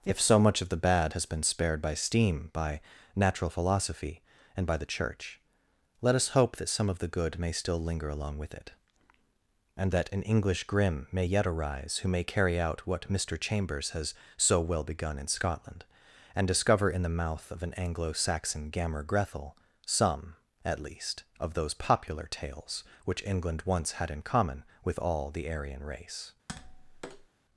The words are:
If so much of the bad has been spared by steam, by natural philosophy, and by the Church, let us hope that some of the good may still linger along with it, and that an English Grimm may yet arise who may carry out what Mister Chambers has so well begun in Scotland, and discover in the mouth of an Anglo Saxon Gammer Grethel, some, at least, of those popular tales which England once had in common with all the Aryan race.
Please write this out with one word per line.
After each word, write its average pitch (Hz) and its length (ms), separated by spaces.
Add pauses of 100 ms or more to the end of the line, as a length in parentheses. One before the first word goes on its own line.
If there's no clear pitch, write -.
If - 160
so 110 200
much 104 240
of 90 60
the 87 80
bad 85 360
has - 140
been 78 180
spared 80 380
by 78 120
steam, 82 600
by 76 260 (380)
natural 92 340
philosophy, 85 720 (340)
and 92 100
by 82 120
the 76 80
Church, - 560 (600)
let 123 140
us - 200
hope 127 220
that - 120
some - 200
of 92 100
the 87 100
good 82 280
may 85 140
still 82 320
linger 80 260
along 73 280
with 76 180
it, - 160 (1040)
and 92 140
that 87 220
an 98 100
English 101 400
Grimm 92 480
may 92 140
yet 98 240
arise 76 560
who 98 60
may 90 140
carry 90 360
out 82 280
what 90 220
Mister 92 300
Chambers 82 520
has 78 220 (240)
so 90 240
well 82 240
begun 78 320
in 71 120
Scotland, - 580 (480)
and 98 120
discover 98 440
in 92 100
the 87 80
mouth 82 420
of 82 120
an 85 120
Anglo 85 380
Saxon 78 560
Gammer 80 340
Grethel, 76 540 (300)
some, 82 480 (280)
at 76 200
least, - 400 (180)
of 80 140
those 78 180
popular 80 580
tales - 540 (220)
which - 180
England 87 400
once 90 280
had 82 180
in 76 100
common 71 420 (220)
with 90 140
all 76 320
the 78 200
Aryan 71 320
race. - 500 (1200)